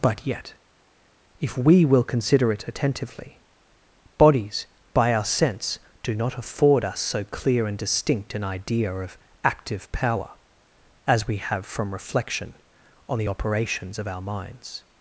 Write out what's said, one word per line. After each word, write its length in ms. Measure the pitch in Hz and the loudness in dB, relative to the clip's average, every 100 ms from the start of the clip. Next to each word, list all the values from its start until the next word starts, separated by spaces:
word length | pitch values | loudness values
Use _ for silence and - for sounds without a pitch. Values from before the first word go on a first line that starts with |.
But 240 | 120 107 | 2 0
yet, 300 | 139 - - - _ _ _ _ _ _ _ _ | -6 -8 -10 -20 _ _ _ _ _ _ _ _
if 180 | 127 - | -4 2
we 280 | 123 185 | 6 8
will 180 | 156 131 | 8 6
consider 480 | 120 120 - 135 120 | 4 -2 4 4 4
it 160 | 104 - | 0 -6
attentively, 760 | - 139 131 123 - - - _ _ _ _ _ _ _ - | -4 -2 -2 -8 -10 -18 -20 _ _ _ _ _ _ _ 6
bodies, 500 | 156 135 104 - - _ _ | 6 6 -2 -10 -12 _ _
by 200 | 127 120 | 2 4
our 120 | 110 | 2
sense, 540 | 104 - 147 95 - - - _ | 0 0 0 0 -8 -8 -14 _
do 120 | - | -6
not 220 | 107 120 123 | -2 -2 -4
afford 460 | - - 147 139 | -12 4 6 6
us 160 | 101 - | 2 -6
so 240 | - 107 | -4 -4
clear 440 | 104 - 139 123 107 | -6 -2 0 2 0
and 100 | 101 | -4
distinct 560 | 98 - - 117 101 | -4 -2 0 -2 -2
an 100 | 107 | -6
idea 500 | 101 95 92 117 104 | -6 -6 -2 -2 -2
of 240 | 95 92 - _ _ | -4 -8 -12 _ _
active 480 | - - - 98 - | -2 -2 -8 -10 -6
power, 400 | - 123 113 - - _ _ _ _ _ _ - | -2 0 -2 -6 -16 _ _ _ _ _ _ 0
as 200 | 120 107 | 0 0
we 100 | 104 | -6
have 280 | - 98 | -4 -6
from 280 | - - 101 | -6 -6 -6
reflection 640 | 95 - 127 - - - - _ _ _ _ - | -6 -4 -4 -2 -8 -8 -16 _ _ _ _ -6
on 120 | 120 | -2
the 120 | 104 | -2
operations 680 | 98 107 107 113 - 95 92 | -2 -2 -2 -2 -4 -8 -8
of 100 | 101 | -8
our 140 | 92 | -8
minds. 600 | 95 104 92 123 - - _ _ | -6 -8 -8 -14 -16 -16 _ _